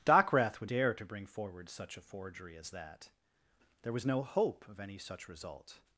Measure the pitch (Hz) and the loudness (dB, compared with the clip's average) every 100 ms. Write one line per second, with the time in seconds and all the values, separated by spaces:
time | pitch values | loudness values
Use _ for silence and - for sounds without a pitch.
0 | - 165 196 139 113 - 104 123 131 110 | 10 8 8 4 4 -2 -2 2 2 2
1 | 98 107 95 - 101 90 90 - 90 - | -6 -10 -8 -8 -8 -8 -14 -12 -12 -12
2 | - 98 95 87 90 82 82 92 80 80 | -12 -10 -10 -10 -14 -12 -12 -10 -12 -14
3 | - _ _ _ _ _ _ _ 117 117 | -20 _ _ _ _ _ _ _ -4 -2
4 | 123 131 131 - 208 - - 101 98 98 | 0 0 0 2 2 0 -16 -12 -12 -12
5 | - 90 - 80 90 69 - - _ | -10 -12 -12 -12 -12 -12 -18 -20 _